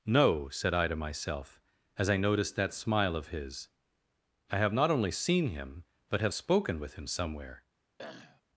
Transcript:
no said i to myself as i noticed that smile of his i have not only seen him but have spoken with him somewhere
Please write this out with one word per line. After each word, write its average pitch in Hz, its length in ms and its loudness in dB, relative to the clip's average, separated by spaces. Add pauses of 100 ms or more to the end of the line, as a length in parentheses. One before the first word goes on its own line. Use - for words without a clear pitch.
no 107 440 4
said 87 240 -2
i 87 140 2
to 80 80 0
myself 76 680 -6 (340)
as 98 140 0
i 101 80 4
noticed 101 380 0
that 98 180 -2
smile 101 420 0
of 76 120 -6
his 69 420 -8 (800)
i 98 80 0
have 104 160 2
not 139 160 2
only 117 220 2
seen 175 380 2
him 71 340 -8 (260)
but 104 120 0
have 107 120 2
spoken 165 480 0
with 73 160 -8
him - 100 -10
somewhere 73 600 -6 (920)